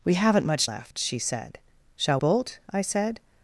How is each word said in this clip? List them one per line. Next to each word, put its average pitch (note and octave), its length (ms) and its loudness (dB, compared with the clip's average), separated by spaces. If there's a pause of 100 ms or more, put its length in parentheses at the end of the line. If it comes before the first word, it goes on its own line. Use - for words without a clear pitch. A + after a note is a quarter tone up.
"We F3 120 4
haven't G#3 300 4
much D#3 220 0
left," A2+ 320 -10
she - 220 -6
said. A#2+ 380 -6 (380)
"Shall C#3 240 2
bolt?" F3+ 440 0 (120)
I G3 100 -2
said. G#3+ 380 -2 (240)